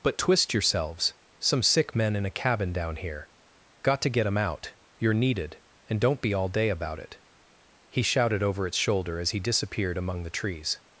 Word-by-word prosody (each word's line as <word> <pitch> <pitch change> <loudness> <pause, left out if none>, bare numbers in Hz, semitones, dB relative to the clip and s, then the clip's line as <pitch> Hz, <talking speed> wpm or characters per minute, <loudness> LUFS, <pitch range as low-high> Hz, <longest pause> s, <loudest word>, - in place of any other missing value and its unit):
"But - - +1
twist 185 -4 +4
yourselves. 85 -6 +2 0.3
Some - - +2
sick 160 -5 +5
men 110 -2 +1
in 100 -1 -2
a 95 - -4
cabin 105 -8 -1
down 85 -3 -4
here. 80 -4 -9 0.5
Got 135 +1 +2
to 145 - +2
get 120 -4 +1
'em 100 +1 0
out. 100 -8 -3 0.2
You're 110 -1 +2
needed. 110 -9 -1 0.3
And 110 -1 -2
don't 130 +2 +2
be 110 -4 0
all 95 -1 -1
day 110 +4 +1
about 80 -5 -4
it," - - -16 0.7
he 125 - -1
shouted 115 -4 +2
over 100 -2 -1
its 90 - -2
shoulder 85 -3 0
as 85 0 +1
he 105 - -3
disappeared 100 -3 -1
among 90 -1 -4
the 85 - -9
trees. 85 -4 -3
100 Hz, 195 wpm, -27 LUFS, 90-115 Hz, 0.7 s, sick